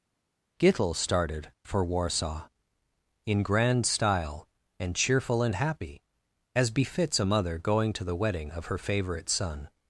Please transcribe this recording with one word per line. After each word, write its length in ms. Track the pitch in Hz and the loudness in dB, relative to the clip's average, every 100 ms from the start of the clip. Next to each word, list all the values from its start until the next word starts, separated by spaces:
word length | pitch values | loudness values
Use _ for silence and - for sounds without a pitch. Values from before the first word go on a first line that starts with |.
| _ _ _ _ _ _ | _ _ _ _ _ _
Gittel 340 | 175 - 95 | 4 6 0
started 560 | 80 - 92 82 78 - _ | 0 0 2 0 -4 -10 _
for 200 | - 101 | -4 0
Warsaw 600 | 87 87 87 - 80 78 - _ _ _ _ _ _ _ - | 2 0 0 -2 -4 -6 -10 _ _ _ _ _ _ _ 0
In 160 | 101 | 0
grand 420 | 98 104 120 123 | 2 2 4 2
style, 640 | 110 - 110 92 78 73 - _ _ _ | 0 0 2 0 -2 -10 -14 _ _ _
and 160 | 90 | -4
cheerful 480 | 92 - 131 - 117 | -2 2 2 2 0
and 100 | 120 | 0
happy, 480 | 95 147 156 80 71 _ _ _ _ _ | 0 -2 -4 -10 -14 _ _ _ _ _
as 160 | 123 120 | 0 2
befits 480 | 113 131 - 165 - | 2 0 0 -2 0
a 60 | |
mother 340 | 98 107 90 82 | 2 2 0 -2
going 380 | 107 107 110 | 0 2 2
to 100 | - | -2
the 100 | 90 | -4
wedding 360 | 87 107 90 76 | -2 -2 -2 -6
of 160 | 82 - | -10 -6
her 100 | |
favorite 540 | 98 - 101 92 82 - | -6 -2 -2 0 -4 -4
son. 400 | - 95 76 73 _ | -4 -4 -6 -12 _